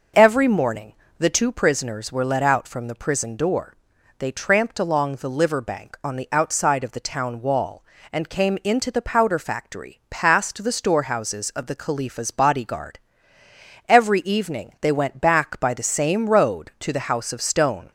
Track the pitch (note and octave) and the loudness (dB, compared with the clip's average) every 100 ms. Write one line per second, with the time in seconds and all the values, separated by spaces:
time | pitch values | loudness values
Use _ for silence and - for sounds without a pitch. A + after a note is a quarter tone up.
0 | _ G3+ A3 A#3+ C4+ F#3+ B2+ G#2+ G#2+ _ | _ 6 6 6 2 2 0 -2 -12 _
1 | _ _ E3 - A#3+ - E3+ C#3 B2 G#2+ | _ _ -2 0 -2 2 0 0 -6 -8
2 | A2 C3 C3 C3 C#3 C3+ - B2+ A#2 A#2 | -6 -4 -2 2 2 2 0 -10 -10 -8
3 | - C#3 A#2 A2+ E3 D#3 - _ _ _ | -4 -4 -4 -2 -2 -2 -6 _ _ _
4 | _ _ C3 - - G3+ A#3 - E3+ D3+ | _ _ -8 -6 0 2 2 -4 0 0
5 | C#3+ C3+ C3+ C3 E3 D3 A#2 G2 - - | 0 -4 -6 0 0 0 -6 -10 -12 -10
6 | C#3+ B2+ - D3 D#3+ - D#3 C#3 B2+ - | -8 -6 -2 0 0 0 0 0 -2 -8
7 | - C#3+ B2+ A#2+ C3 C3+ G2 G2 _ _ | -8 -6 -6 -4 -2 0 -2 -8 _ _
8 | - D#3 D#3+ - G3 G3 G3+ B3 B3+ A#3+ | -8 -8 -6 -2 0 0 -2 -2 -2 -4
9 | - A#3 A3+ E3 - A#2 _ G2 C2 _ | 0 2 2 0 -4 -8 _ -14 -14 _
10 | _ - E3+ F3 - - G#3 - G#3 D#3 | _ 0 4 4 2 -6 -6 -2 0 0
11 | C#3 A#2+ G#2+ G#2 G#2 - B2+ C#3+ - C#3 | 0 -6 -6 -8 -8 -8 -8 -8 -6 -4
12 | B2+ - A2+ - C#3 C3+ A2+ E2 D2+ - | -6 -6 -8 2 2 2 -4 -10 -10 -18
13 | _ _ _ _ _ - - - - A#3 | _ _ _ _ _ -20 -20 -20 6 6
14 | G#3+ G3+ F#3+ G#3 F3 C3 F2+ _ D3+ C#3+ | 6 0 2 -2 -2 -8 -12 _ 0 0
15 | C#3 C3 E3 E3 - - B2+ B2 - - | -2 0 4 4 0 -2 -2 -2 -4 -2
16 | D3 G3 A3 G#3+ C3+ F2 - _ - C3+ | 0 0 4 4 4 0 -12 _ -6 -6
17 | - A#2+ - A#2+ - - D3 F#2+ F2 | -2 -4 -4 -8 -2 2 0 0 -10